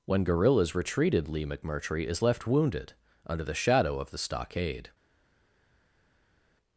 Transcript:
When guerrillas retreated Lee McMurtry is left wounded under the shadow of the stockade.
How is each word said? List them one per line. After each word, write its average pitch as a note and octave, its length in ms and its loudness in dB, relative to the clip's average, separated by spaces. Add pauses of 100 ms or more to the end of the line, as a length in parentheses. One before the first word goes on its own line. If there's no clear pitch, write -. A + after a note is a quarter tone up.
When F#2+ 180 2
guerrillas F2+ 520 4
retreated F#2 520 0
Lee D#2 180 -4
McMurtry D#2 600 -4
is E2+ 160 -4
left A#2 260 0
wounded B2 460 0 (320)
under D#2+ 180 -4
the D2+ 100 -4
shadow F2 460 2
of C#2 120 -6
the - 60 -12
stockade. C2 720 -6 (1900)